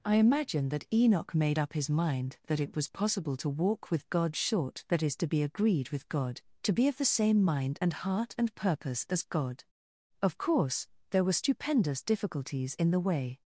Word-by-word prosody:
I 210 Hz, 0 st, +2 dB
imagine 220 Hz, -, +4 dB
that 150 Hz, +1 st, -4 dB
Enoch 225 Hz, -8 st, +4 dB
made 155 Hz, -1 st, +2 dB
up 150 Hz, 0 st, -1 dB
his 150 Hz, -2 st, -2 dB
mind 145 Hz, -5 st, -1 dB
that 155 Hz, -1 st, 0 dB
it 145 Hz, -, -4 dB
was 150 Hz, -1 st, -1 dB
possible 195 Hz, -9 st, -1 dB
to 145 Hz, -, -3 dB
walk 180 Hz, +10 st, -1 dB
with 160 Hz, -4 st, -2 dB
God; 170 Hz, -3 st, 0 dB
short 170 Hz, -, -1 dB
that 170 Hz, -2 st, +1 dB
is, 150 Hz, -3 st, 0 dB
to 170 Hz, -, -1 dB
be 150 Hz, 0 st, +1 dB
agreed 165 Hz, -, +1 dB
with 145 Hz, -1 st, -6 dB
God, 130 Hz, -5 st, -3 dB, 0.2 s
to -, -, +2 dB
be 240 Hz, +8 st, +3 dB
of 285 Hz, -2 st, 0 dB
the 280 Hz, -, -1 dB
same 215 Hz, -4 st, +5 dB
mind 140 Hz, -6 st, 0 dB
and 180 Hz, -1 st, +2 dB
heart 195 Hz, +7 st, -3 dB
and 230 Hz, -2 st, 0 dB
purpose 145 Hz, -, -2 dB
as 180 Hz, -2 st, 0 dB
God. 130 Hz, -6 st, -4 dB, 0.6 s
Of 190 Hz, -5 st, +1 dB
course, 265 Hz, -, 0 dB, 0.2 s
there 190 Hz, -1 st, +3 dB
were 185 Hz, -, +2 dB
stupendous 235 Hz, -, +1 dB
difficulties 145 Hz, -, -3 dB
in 170 Hz, 0 st, +4 dB
the 180 Hz, +1 st, +3 dB
way. 140 Hz, -8 st, -2 dB
165 Hz, 200 wpm, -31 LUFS, 145-210 Hz, 0.6 s, same